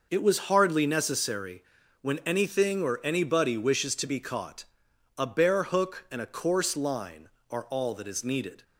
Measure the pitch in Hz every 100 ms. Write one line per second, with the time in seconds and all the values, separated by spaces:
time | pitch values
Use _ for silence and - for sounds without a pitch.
0 | _ 185 208 190 - 196 196 156 147 156
1 | 143 135 - 104 95 90 _ _ _ _
2 | 135 151 170 185 202 196 196 196 151 117
3 | 147 170 156 165 143 113 120 135 139 -
4 | 135 135 - 120 82 - - _ _ _
5 | _ - 131 131 170 196 175 180 185 -
6 | - 127 113 - 165 185 175 147 143 127
7 | 92 80 80 _ _ 120 - 135 123 107
8 | 101 95 123 135 101 - _